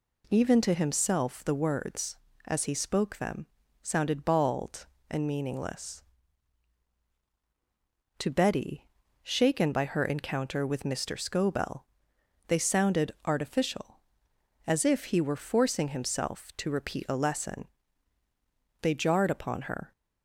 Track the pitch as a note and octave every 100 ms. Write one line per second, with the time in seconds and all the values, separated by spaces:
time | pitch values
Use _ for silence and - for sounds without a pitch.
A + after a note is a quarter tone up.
0 | _ _ _ G#3 B3 A#3+ G#3+ E3+ D3+ -
1 | - F3+ B2+ - - C#3+ D#3 C#3 - -
2 | - - _ _ - D#3 - C#3+ - F#3+
3 | G#3 - - - D#3 _ _ _ - E3+
4 | D3+ D3 E3 E3 C#3 B2 - - - _
5 | _ D3+ D3+ C#3+ C3+ C3 - - - -
6 | _ _ _ _ _ _ _ _ _ _
7 | _ _ _ _ _ _ _ _ _ _
8 | _ _ E3 C#3 G3 D#3 - D3+ _ _
9 | _ _ - - B3+ C#4 D#3 C#3 C#3 D3+
10 | - D3 - C#3 C3+ C#3+ C#3 C#3+ C#3+ B2+
11 | - - - F3+ G3 - - - _ _
12 | _ _ _ _ - E3 - F#3+ G3 F3
13 | D3+ - - D3 D3 - C4 - - _
14 | _ _ _ _ _ _ - D#3+ C#4 C#4+
15 | - F3+ C#3+ C#3+ - A3 B3 - D3 C#3
16 | B2 - - - - - D#3 C#3+ - C#3+
17 | - C3 D3+ D3+ - - - _ _ _
18 | _ _ _ _ _ _ _ _ E3 D3+
19 | D#3+ F3 G3 - - A#2+ C3 - - _
20 | _ _